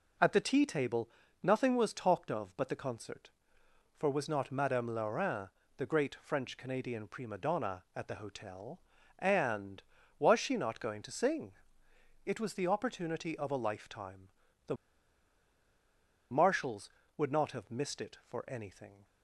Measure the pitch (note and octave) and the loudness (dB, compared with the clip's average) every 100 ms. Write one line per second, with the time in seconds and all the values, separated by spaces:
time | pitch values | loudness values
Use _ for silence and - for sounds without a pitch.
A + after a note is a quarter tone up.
0 | _ _ - G3+ - C#4 C#4+ D#3 B2 A#2 | _ _ 4 4 4 4 4 2 0 0
1 | A2+ - _ _ E3 G#3+ C4 B3 G#3+ - | -2 -12 _ _ 4 6 6 4 2 2
2 | F#3 E3+ - A2+ G2 - C3+ D3 C#3 A2+ | 4 4 2 -4 -4 -4 -4 -2 -4 -6
3 | - - - _ _ _ _ _ _ _ | -10 -12 -14 _ _ _ _ _ _ _
4 | D3+ C#3+ C#3 D3+ B2+ C3+ C3+ B2+ A#2 A2+ | 0 0 0 -2 -2 0 2 2 0 -2
5 | G#2+ A#2+ F#3+ A#2 G2 _ _ - B2+ D#3 | -2 -2 -2 -2 -6 _ _ -8 0 2
6 | C#3 - - D3 B2 - C3 C3 B2 A2+ | 2 -4 -4 -2 -2 -10 -6 -4 -4 -6
7 | G#2 - A#2+ G2+ C#3 E3+ G#2+ F#2 _ B2+ | -8 -10 -8 -4 -2 0 -2 -6 _ -10
8 | - G#2 G#2 - G#2 F#2 G#2+ F3 _ _ | -8 -10 -10 -12 -12 -12 -12 -14 _ _
9 | _ - F#3+ G3 C3+ G#2 G2 G2 _ - | _ -2 2 4 4 0 -4 -14 _ -20
10 | - _ D3+ A3+ - A#3+ A#2+ - A#2 G#2 | -20 _ 6 6 4 0 0 -2 -4 -4
11 | A#2+ - B3 D#4 G#2 - - - - - | -8 0 0 0 -8 -14 -20 -20 -20 -20
12 | - - - G3 G#3+ - F3+ G#3 B3+ - | -20 -12 -6 -4 -4 -2 2 2 0 -2
13 | E3 D#3+ E3 D3+ C#3 C#3 A2 G#2 - - | -4 -2 -4 -4 -2 0 0 -2 -8 -10
14 | F#2+ F#2+ F#2+ _ _ _ - C3+ _ _ | -10 -12 -20 _ _ _ -8 -8 _ _
15 | _ _ _ _ _ _ _ _ _ _ | _ _ _ _ _ _ _ _ _ _
16 | _ _ _ B2+ F#3 - C#3 G#2 - _ | _ _ _ 4 4 4 -4 -6 -12 _
17 | _ - C#3+ D3+ C#3+ B2 - A#2 C#3+ - | _ -2 0 2 0 -4 -6 -4 -4 -4
18 | G#2 - _ A#2+ - B2+ G2+ - G#2 G2+ | -10 -10 _ -8 -6 -8 -10 -14 -18 -20
19 | G#2 _ | -20 _